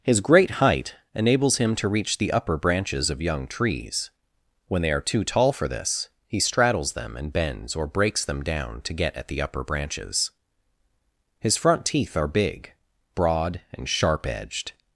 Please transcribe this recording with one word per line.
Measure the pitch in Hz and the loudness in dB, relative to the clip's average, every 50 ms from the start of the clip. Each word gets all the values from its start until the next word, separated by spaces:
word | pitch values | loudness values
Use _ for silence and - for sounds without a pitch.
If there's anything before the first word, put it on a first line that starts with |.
| _ | _
His | - 123 104 | 4 2 2
great | 101 - 156 185 190 - | 6 8 8 8 8 4
height | - - - 131 85 67 60 - - _ _ _ _ | 0 2 4 4 4 2 -2 -8 -14 _ _ _ _
enables | 107 110 117 131 135 139 135 120 | 0 2 4 4 4 4 2 2
him | - 120 110 110 | 2 2 0 0
to | - - | 0 0
reach | 98 101 107 101 - - | 0 0 0 0 -2 -2
the | - 107 85 | -2 -2 0
upper | - - - - 82 | 0 0 0 0 -2
branches | 73 - 87 87 92 95 - - 69 65 - | 2 2 2 2 2 -2 -2 -2 -2 -2 -2
of | 73 65 | -2 -2
young | 80 85 78 69 67 | -2 -2 -2 -2 -4
trees. | - - - 117 117 78 60 60 - - - - - _ _ _ _ _ _ _ _ _ _ _ | -8 -4 -2 0 0 0 -4 -6 -6 -6 -6 -6 -8 _ _ _ _ _ _ _ _ _ _ _
When | _ 98 87 | _ -2 0
they | 85 80 | 2 2
are | 73 71 | 0 0
too | - - - 117 92 | 0 0 0 0 0
tall | - - 113 127 135 | 0 2 2 2 2
for | 139 - - | 2 -2 -4
this, | 67 62 - - - - - - _ _ _ _ | -4 -4 -4 -4 -4 -4 -4 -6 _ _ _ _
he | _ - 98 | _ -2 -2
straddles | - - - - 120 123 117 87 71 67 - | -2 0 4 4 4 4 4 0 -2 -4 -6
them | - 58 57 58 | -6 -10 -10 -8
and | 62 71 76 - | -8 -8 -2 0
bends | 87 82 73 62 50 53 60 - | 0 0 0 -4 -8 -10 -8 -4
or | 80 78 | -4 -4
breaks | 73 - 98 101 107 - - - | -2 0 2 2 2 2 -2 -2
them | - 71 69 | -2 -4 -4
down | 71 80 80 76 64 58 57 60 | -2 -2 -2 -2 -4 -6 -8 -10
to | - - 80 | -8 -8 -2
get | 80 85 76 - | -2 -2 -2 -2
at | 64 64 | -6 -8
the | - 71 69 | -6 -4 -4
upper | 71 - - 65 64 | -4 -4 -4 -6 -4
branches. | - 76 71 73 71 - - - 50 50 - - - _ _ _ _ _ _ _ _ _ _ _ _ _ _ _ _ _ _ _ _ _ _ | -4 -2 -4 -2 -4 -6 -8 -8 -4 -4 -4 -4 -4 _ _ _ _ _ _ _ _ _ _ _ _ _ _ _ _ _ _ _ _ _ _
His | - 113 - | -2 -2 -2
front | - - 165 165 - - | 2 4 2 2 2 -2
teeth | - - 151 107 - - | -2 -2 -2 -2 -2 -2
are | 82 76 | -2 -2
big, | 76 76 104 101 85 - - - - _ _ _ _ _ _ _ _ _ | 0 2 2 0 0 -2 -6 -16 -20 _ _ _ _ _ _ _ _ _
broad | - 87 82 82 80 80 87 87 90 _ _ - | 2 2 2 2 2 0 -2 -4 -8 _ _ -14
and | - - | -10 -6
sharp | - - - - 85 78 - - | -4 0 2 2 2 2 2 -2
edged. | 67 57 - 104 - - - - - _ _ _ _ _ | -6 -6 -6 -10 -10 -10 -10 -10 -10 _ _ _ _ _